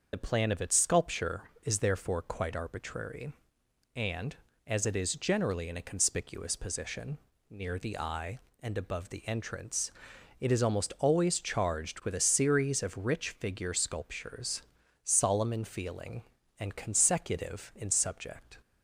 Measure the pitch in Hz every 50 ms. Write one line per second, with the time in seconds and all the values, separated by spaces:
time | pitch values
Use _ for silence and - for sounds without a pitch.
0 | _ _ - 92 - - 127 113 110 107 101 - 92 - - - - - 175 175
1 | 165 - - - - 82 85 101 - - _ - - 123 110 104 113 101 95 -
2 | - - 92 85 - - - - 82 82 82 85 85 - - 113 - - - 117
3 | 110 104 - - 127 147 - _ _ _ _ _ _ _ _ _ _ _ _ 123
4 | 110 98 85 85 101 147 - - _ _ _ _ _ - 110 107 98 113 98 98
5 | 92 90 - - - - 190 214 190 113 92 85 85 85 87 87 - - - 92
6 | - - - 90 - - - - - - - - - 90 - - 85 - - 117
7 | 117 131 147 - _ _ _ _ _ _ 113 101 95 87 90 90 - 113 98 -
8 | 78 80 80 80 82 85 110 - - _ _ _ - 117 101 101 95 - 95 87
9 | 92 - - 95 - - 113 117 - - - 90 92 123 - - - - - -
10 | - - - - - - - - 135 127 127 113 120 113 107 101 - - - -
11 | - 143 156 170 175 175 - - - - - 113 98 87 82 78 80 87 - -
12 | - 107 87 87 - - - - 139 143 143 143 139 139 139 - - - - 95
13 | 95 117 156 - - - - _ - 98 95 - 92 90 90 - - - - -
14 | - - - - - - - - - - - - - _ _ _ _ _ _ _
15 | _ - - - - 98 101 104 110 117 117 110 110 - - 107 90 87 87 90
16 | 85 - 113 113 - - _ _ _ _ _ - 107 98 - - - 117 107 -
17 | - - 175 165 - - 92 87 - 85 87 98 - - - - 110 101 - -
18 | - 95 87 - - - - - - - - - _ _ _ _